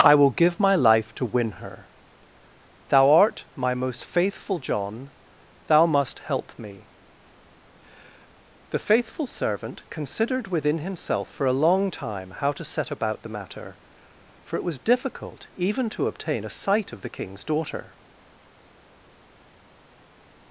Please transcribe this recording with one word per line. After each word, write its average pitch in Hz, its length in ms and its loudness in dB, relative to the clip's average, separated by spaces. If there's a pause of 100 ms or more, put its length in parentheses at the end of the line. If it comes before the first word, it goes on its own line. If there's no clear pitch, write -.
I 151 120 8
will 143 160 6
give 170 280 2
my 196 140 4
life 113 420 4
to 135 100 -2
win 113 340 0
her. 110 260 -12 (1040)
Thou 135 220 6
art 196 340 4 (100)
my 127 200 -2
most 123 280 -4
Faithful 185 540 -2
John, 117 540 -4 (560)
thou 156 180 6
must 147 400 0
help - 320 -4
me." 104 300 -12 (1800)
The 160 80 0
faithful 240 480 0
servant 120 640 -4
considered 226 560 -4
within 156 320 0
himself 147 500 -4
for - 160 -4
a 127 80 2
long 175 380 2
time 95 480 -8
how 143 140 0
to 151 120 -10
set - 240 -4
about 110 320 -4
the 113 80 -10
matter, 104 480 -10 (640)
for - 140 -8
it - 80 -4
was 156 160 -4
difficult - 760 -2
even 214 360 -2
to 139 160 0
obtain 113 360 -4
a 107 60 -6
sight - 420 -2
of 101 100 -12
the 123 80 -8
King's 98 360 -10
daughter. 147 480 -4 (2500)